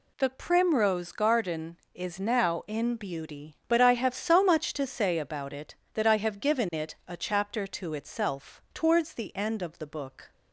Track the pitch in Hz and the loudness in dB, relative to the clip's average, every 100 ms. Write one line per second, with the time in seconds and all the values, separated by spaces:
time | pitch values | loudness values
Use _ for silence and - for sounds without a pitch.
0 | _ _ 254 - - 349 359 285 208 180 | _ _ -4 -4 0 2 4 4 4 2
1 | 175 - 214 233 185 160 160 170 _ - | -4 0 2 2 0 -4 -6 -12 _ -8
2 | 180 170 202 247 180 170 - 214 240 233 | -6 -4 0 2 2 0 -4 -2 -2 -2
3 | 196 165 156 143 151 - _ 240 247 240 | -6 -6 -6 -10 -12 -18 _ 4 4 4
4 | 254 - - 339 392 320 - - 269 - | 0 -2 4 4 6 4 2 -4 -4 0
5 | 196 165 143 147 139 143 156 - _ - | 0 0 -2 -6 -6 -8 -10 -16 _ 0
6 | 220 214 214 202 277 269 175 156 156 - | 2 2 0 0 0 2 0 -2 -6 -8
7 | - 175 - 208 208 220 196 - 175 151 | -14 -10 -2 0 0 -4 -6 -6 -6 -6
8 | - - 196 139 - - _ - 320 339 | -8 -2 -2 -2 -10 -20 _ 0 2 2
9 | 320 - 208 - 214 220 170 - 151 156 | 0 -8 -8 -4 -4 -2 -6 -6 -8 -6
10 | 135 - - _ _ | -8 -12 -20 _ _